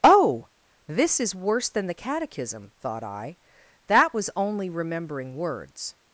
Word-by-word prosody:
"Oh! 390 +1 +9 0.4
this 330 - +3
is 220 -7 0
worse 210 +6 0
than 210 -3 -2
the 175 - -3
catechism," 140 - -6
thought 110 +1 -6
I; 110 - -9 0.5
"that 325 - +7
was 210 -3 -1
only 195 0 -2
remembering 165 -6 -6
words." 165 -1 -6
175 Hz, 135 wpm, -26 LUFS, 135-215 Hz, 0.5 s, Oh